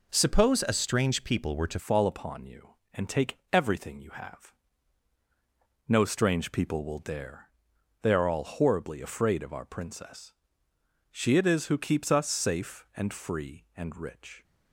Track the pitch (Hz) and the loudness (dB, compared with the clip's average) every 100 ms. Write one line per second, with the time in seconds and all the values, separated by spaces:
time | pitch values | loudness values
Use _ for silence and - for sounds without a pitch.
0 | _ - 143 - 233 262 - - - 123 | _ 0 4 6 6 4 0 -2 0 2
1 | 131 127 - 117 76 73 82 92 - 104 | 2 0 0 -2 0 -2 -2 -4 2 4
2 | 101 - - 67 65 64 - _ _ - | 4 0 -10 -10 -14 -18 -20 _ _ -8
3 | 98 143 135 - _ 185 131 90 - 71 | -2 0 -2 -4 _ 0 2 -2 -4 -14
4 | 73 - 92 - - _ _ _ _ _ | -14 -14 -14 -16 -20 _ _ _ _ _
5 | _ _ _ _ _ _ _ _ - 95 | _ _ _ _ _ _ _ _ 2 4
6 | 101 - 107 87 - - 87 80 76 76 | 4 2 2 2 0 -2 -2 -2 -4 -8
7 | - 73 65 - - _ _ _ _ _ | -6 -8 -8 -16 -20 _ _ _ _ _
8 | 110 98 87 80 73 - 147 95 78 73 | 2 4 4 0 -6 2 2 2 -4 -12
9 | - - 113 85 67 69 - - 85 - | -12 0 0 0 -4 -10 -10 -10 -10 -10
10 | - - - _ _ _ _ _ _ _ | -16 -18 -20 _ _ _ _ _ _ _
11 | _ - 120 147 185 160 - 147 - 151 | _ -4 2 4 4 2 2 -2 2 0
12 | - 147 147 - 104 85 - - _ - | 2 2 2 -2 0 -2 -4 -14 _ -6
13 | 101 - - 82 69 73 _ - 85 - | -4 -4 -6 -6 -6 -14 _ -10 -10 -8
14 | 76 - - - _ _ _ | -12 -12 -20 -20 _ _ _